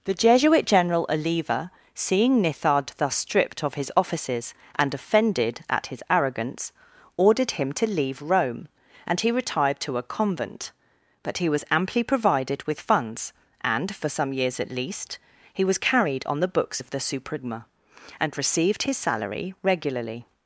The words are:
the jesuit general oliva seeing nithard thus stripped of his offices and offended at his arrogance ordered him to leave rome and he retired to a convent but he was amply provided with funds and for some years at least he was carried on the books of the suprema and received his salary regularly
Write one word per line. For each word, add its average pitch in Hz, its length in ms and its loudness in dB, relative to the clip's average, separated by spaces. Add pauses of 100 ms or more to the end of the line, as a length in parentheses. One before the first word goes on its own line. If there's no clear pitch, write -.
the 196 100 0
jesuit 254 500 6
general 175 460 4
oliva 156 580 -2 (240)
seeing 233 480 2
nithard 147 460 2 (100)
thus 139 180 0
stripped - 480 0
of 143 120 -2
his 139 200 -6
offices 143 600 -2 (180)
and 143 180 2
offended 143 800 0
at - 180 -2
his - 220 -12
arrogance 135 640 -2 (460)
ordered 220 340 4
him 139 220 -2
to - 120 0
leave 135 340 -2
rome 143 480 0 (380)
and 180 140 -2
he 226 120 2
retired 156 500 0
to 131 160 -4
a 123 60 -4
convent 156 680 -4 (500)
but - 160 -6
he 175 120 0
was 147 200 0
amply 185 320 2
provided 151 640 0
with 151 160 -4
funds 120 500 -2 (300)
and 135 320 -2
for - 160 -4
some 135 240 -2
years 127 260 -2
at - 120 -4
least 127 480 -8 (340)
he 196 100 0
was 190 140 2
carried 156 480 0
on 143 140 -2
the 175 80 2
books - 340 -2
of - 120 -10
the 135 100 -4
suprema 127 680 -6 (540)
and 156 160 -2
received 165 480 0
his 269 120 -2
salary 120 680 -4
regularly 127 640 -2 (180)